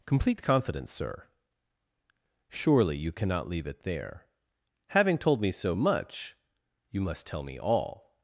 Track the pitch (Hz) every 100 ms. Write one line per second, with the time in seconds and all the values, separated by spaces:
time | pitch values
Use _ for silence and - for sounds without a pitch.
0 | - 139 - 240 - 135 - 69 62 -
1 | 60 - - _ _ _ _ _ _ _
2 | _ _ _ _ _ - - 139 92 73
3 | 80 - 98 90 64 85 71 69 92 80
4 | 53 - _ _ _ _ _ _ _ 196
5 | 196 160 165 131 101 - 95 85 165 175
6 | - - - _ _ _ _ _ _ 98
7 | 95 76 - 78 69 65 73 113 - -
8 | _ _